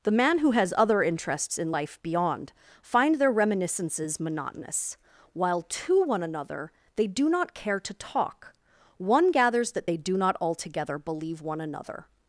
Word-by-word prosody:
The 210 - +1
man 265 +10 +5
who 305 -3 +4
has 195 -7 +3
other 220 -1 +5
interests 160 -4 -2
in 160 - -2
life 150 -2 -4
beyond 175 +1 -2 0.3
find 280 +6 +3
their 270 -2 +5
reminiscences 175 -7 0
monotonous; 155 -3 -4 0.4
while 175 0 0
to 365 - +2
one 235 - 0
another 155 -1 -7 0.2
they 215 +1 +2
do 270 +10 +1
not 350 +1 +1
care 200 -2 -3
to 205 - -8
talk. - - -5 0.5
One 270 - +5
gathers 240 -5 +4
that - - -6
they 170 -1 -1
do 185 +4 -2
not 190 0 +2
altogether 165 -3 -3
believe 160 +1 -7
one 155 0 -6
another. 155 -1 -10
185 Hz, 160 wpm, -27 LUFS, 160-240 Hz, 0.5 s, man